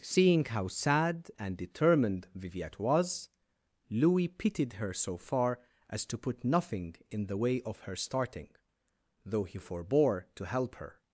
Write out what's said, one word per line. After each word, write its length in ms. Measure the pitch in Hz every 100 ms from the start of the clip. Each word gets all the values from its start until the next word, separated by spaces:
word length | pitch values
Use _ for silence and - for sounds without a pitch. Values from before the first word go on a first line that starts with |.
Seeing 420 | - - 185 170
how 220 | 143 113 95
sad 600 | - 147 147 165 170 - -
and 200 | 98 92
determined 680 | 90 - 160 160 113 95 -
Viviette 460 | 92 92 90 80 -
was, 480 | 110 156 180 - - _ _ _ _ _ _
Louis 380 | 107 160 180 175
pitied 460 | - 220 - 127
her 200 | 98 104
so 240 | 90 - 87
far 420 | - 135 123 123 _ _ _
as 160 | - -
to 120 | 113
put 240 | 127 120
nothing 540 | 127 170 - 101 85 - _
in 160 | 107 98
the 100 | 98
way 240 | 120 127
of 180 | 113 107
her 180 | - 92
starting, 580 | - 131 123 82 76 _ _ _ _ _ _ _ -
though 180 | 107
he 140 | 92 95
forbore 720 | - 87 87 139 143 92 - -
to 100 | 98
help 300 | 127 127 -
her. 260 | 73 - _